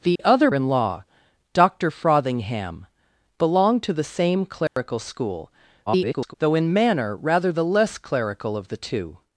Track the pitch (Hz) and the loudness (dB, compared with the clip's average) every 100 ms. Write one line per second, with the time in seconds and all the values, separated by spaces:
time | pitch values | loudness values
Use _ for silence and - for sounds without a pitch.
0 | 175 175 190 254 294 139 131 131 110 90 | 0 2 4 4 4 2 0 0 0 -4
1 | - _ _ _ _ - 185 _ 165 - | -12 _ _ _ _ 2 2 _ -4 0
2 | 170 147 131 123 107 113 92 85 95 _ | 2 2 2 -4 -4 -6 -6 -10 -18 _
3 | _ _ _ _ 165 185 202 240 - 156 | _ _ _ _ 2 4 4 2 -2 -4
4 | 147 - 175 185 185 - 160 - 123 117 | -4 -2 0 0 -4 -4 -4 -4 -6 -8
5 | - - 117 87 - _ _ _ - 123 | -8 -8 -6 -6 -12 _ _ _ -2 0
6 | 175 - 123 - 156 160 165 190 233 170 | 0 -4 -8 -2 0 2 2 2 2 0
7 | 107 101 151 170 180 165 165 208 214 - | -2 -4 0 0 0 -2 0 2 0 -4
8 | - 135 110 101 113 107 98 110 - 120 | -4 -2 -2 -4 -4 -6 -6 -12 -6 -6
9 | 85 80 _ | -6 -12 _